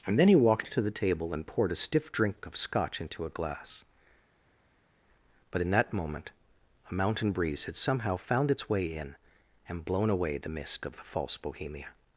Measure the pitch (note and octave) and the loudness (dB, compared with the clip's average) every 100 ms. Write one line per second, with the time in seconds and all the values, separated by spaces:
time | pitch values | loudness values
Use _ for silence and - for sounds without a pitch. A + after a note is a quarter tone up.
0 | - G#2+ F#3+ F3+ A2+ G#2+ - - G#2 - | 2 6 8 8 8 4 0 -2 -2 0
1 | G2 E2 E2 D#2+ E2 - G2 E2+ - D#3 | 0 2 0 -4 -2 0 0 0 2 0
2 | - - A2 - D#2+ - - A2 E2+ - | 0 0 0 0 -6 0 2 2 0 -4
3 | E2 - D#2+ - D#2+ C#2+ - - - _ | -8 -6 -6 -4 -6 -6 -10 -14 -16 _
4 | _ _ _ _ _ _ _ _ _ _ | _ _ _ _ _ _ _ _ _ _
5 | _ _ _ _ _ F#2 F2 G2+ - G#2 | _ _ _ _ _ -2 2 2 2 -2
6 | D#2+ D2 - _ _ _ _ _ - F#2 | -4 -6 -10 _ _ _ _ _ -8 -2
7 | G2 G#2+ G#2+ F#2 E2 D2 - - - C3+ | 0 0 0 0 -2 -2 -2 0 2 0
8 | G#2+ F2+ - B2 C#3+ C#3 - G#2 E2+ D#2+ | -2 -4 -2 0 2 0 0 -2 -2 -4
9 | C#2+ D2+ _ _ _ _ - F2 D#2+ F#2 | -10 -14 _ _ _ _ -8 -8 -2 2
10 | A2 F#2+ E2+ C#2+ - D#2 C#2+ - - - | 2 2 0 -2 -4 -6 -6 -6 -8 -10
11 | - - C#2 - D2+ C#2+ D2 D2 C#2+ - | -8 -6 -4 -6 -8 -8 -10 -10 -12 -18
12 | _ | _